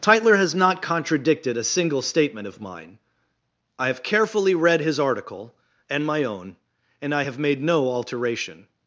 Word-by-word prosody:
Tytler 220 0 +6
has 190 -4 +2
not 185 0 +3
contradicted 155 -6 -1
a 120 - -4
single 160 -1 0
statement 130 -6 -1
of 100 +2 -16
mine. 90 0 -15 0.8
I 130 0 -1
have 130 -1 -3
carefully 210 -1 +2
read 170 -1 +4
his 155 0 -1
article 140 -2 -4 0.4
and 145 +2 -2
my 150 -1 -1
own, 95 -6 -8 0.5
and 145 0 -3
I 145 -1 +1
have 140 -1 -7
made 145 -2 0
no 150 -4 +1
alteration. 120 -1 -5
145 Hz, 160 wpm, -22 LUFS, 125-170 Hz, 0.8 s, Tytler